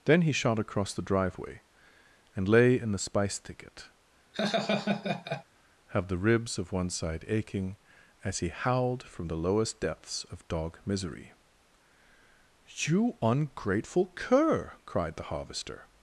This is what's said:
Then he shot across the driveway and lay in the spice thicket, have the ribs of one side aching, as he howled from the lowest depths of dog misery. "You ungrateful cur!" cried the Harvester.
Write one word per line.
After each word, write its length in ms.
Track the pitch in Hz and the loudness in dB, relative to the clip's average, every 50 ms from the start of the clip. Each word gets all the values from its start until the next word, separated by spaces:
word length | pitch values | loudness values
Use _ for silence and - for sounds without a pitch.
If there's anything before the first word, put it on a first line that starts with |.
| _ | _
Then 180 | - 151 180 170 | 6 6 6 6
he 80 | 156 | 4
shot 280 | 127 - - 123 113 110 | 2 2 2 2 2 2
across 340 | 107 - - 104 98 - - | -2 -2 -2 -2 -2 -2 -4
the 140 | - 90 | -8 -2
driveway 540 | - 98 95 92 90 - - - - - - _ _ _ _ - - _ - _ _ _ _ _ _ _ | 2 2 2 2 2 -2 -6 -12 -12 -12 -16 _ _ _ _ -20 -20 _ -20 _ _ _ _ _ _ _
and 120 | - 92 | -2 2
lay 320 | 98 110 117 123 123 127 113 | 6 8 8 8 8 6 4
in 120 | 117 110 | 2 -2
the 140 | 101 95 - | -2 -2 -4
spice 320 | - - 104 101 98 - | -2 0 0 0 0 -4
thicket, 520 | - _ - 107 - - - _ - - - _ _ _ _ _ _ _ _ _ - 208 208 - 208 - - 202 - - 208 202 - - 196 - - - - - - - _ _ _ _ _ _ _ _ _ | -8 _ -16 -18 -18 -18 -20 _ -20 -20 -20 _ _ _ _ _ _ _ _ _ -2 -2 0 0 0 0 0 -2 -2 0 -2 -2 -2 -2 -4 -6 -6 -6 -8 -8 -8 -8 _ _ _ _ _ _ _ _ _
have 200 | - 107 90 92 | -2 -2 -2 0
the 100 | 95 87 | -4 2
ribs 400 | 95 110 117 113 117 117 - - | 4 4 4 4 2 -4 -6 -6
of 120 | 90 - | -6 -4
one 200 | 104 92 90 90 | -2 -2 -2 -2
side 340 | - - - 82 80 82 - - | -4 -4 -4 -4 -4 -6 -4 -2
aching, 500 | 107 110 107 - - 101 95 92 98 _ _ _ - - - _ _ _ | -2 -2 -2 -2 -4 -4 -4 -4 -8 _ _ _ -20 -20 -20 _ _ _
as 160 | - 104 95 - | -6 -6 -4 -2
he 100 | 92 85 | -4 -4
howled 540 | - - - 127 123 127 127 123 127 127 | -4 -2 -2 0 2 2 0 0 -2 -4
from 260 | - - - - 87 80 | -8 -14 -12 -10 -6 -6
the 80 | 80 | -4
lowest 440 | 80 82 90 101 107 110 110 - _ | -2 0 2 2 2 2 0 -4 _
depths 440 | - 85 80 - - - - - - | -4 -4 -4 -6 -10 -10 -10 -10 -10
of 220 | - 98 - - _ | -12 -18 -18 -8 _
dog 300 | 90 80 80 82 - - - | -4 -4 -4 -6 -8 -8 -4
misery. 480 | 98 101 95 92 80 55 - - - - _ _ _ _ _ _ _ _ _ _ _ _ _ _ _ _ _ _ _ _ _ _ _ _ _ _ - - - - | -4 -4 -2 -4 -6 -10 -12 -16 -20 -20 _ _ _ _ _ _ _ _ _ _ _ _ _ _ _ _ _ _ _ _ _ _ _ _ _ _ -18 -8 -6 0
"You 320 | 147 160 196 226 247 - _ | 2 4 4 4 2 0 _
ungrateful 920 | - 110 120 143 156 139 - - - 104 92 110 - - - 180 190 185 - | 2 2 4 2 0 -2 -6 -6 -2 0 0 0 0 0 0 0 0 0 -4
cur!" 580 | - - - 247 277 311 320 202 101 76 - - - _ | -12 0 2 4 4 6 4 2 0 -2 -6 -14 -20 _
cried 300 | - - 98 85 80 80 | -4 -2 -2 -2 -2 -6
the 120 | - - - | -10 -10 -8
Harvester. 600 | - 71 69 62 - - - - 55 - - _ _ _ | -8 -8 -8 -8 -10 -12 -10 -10 -14 -14 -16 _ _ _